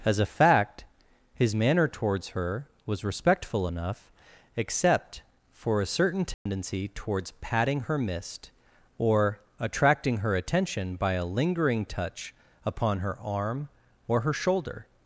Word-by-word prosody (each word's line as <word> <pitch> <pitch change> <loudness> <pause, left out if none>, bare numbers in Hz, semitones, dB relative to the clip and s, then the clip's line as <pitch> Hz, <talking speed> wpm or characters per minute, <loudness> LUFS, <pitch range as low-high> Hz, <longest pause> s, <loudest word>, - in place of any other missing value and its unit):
As 110 -1 +3
a 105 - +4
fact, - - +5 0.5
his 115 -4 +2
manner 145 +10 +4
towards 100 -9 -2
her 95 +10 -4 0.2
was 105 -2 -4
respectful 105 - +1
enough 85 +3 -6 0.5
except - - +2 0.3
for 110 -3 0
a 95 - 0
certain 180 - +2
tendency 95 - -5
towards 95 -2 -5
patting 125 +5 +1
her 150 +5 -2
mist, 95 -11 -5 0.5
or 105 -2 +3 0.2
attracting 140 +1 +3
her 100 -1 0
attention 105 - -1
by 95 +1 0
a 90 -1 -1
lingering 130 - +1
touch - - -7 0.3
upon 105 -4 0
her 95 +1 -4
arm 105 +8 -3 0.4
or 120 0 +2
her 150 +5 0
shoulder. 185 -3 -1
110 Hz, 130 wpm, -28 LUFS, 100-140 Hz, 0.5 s, fact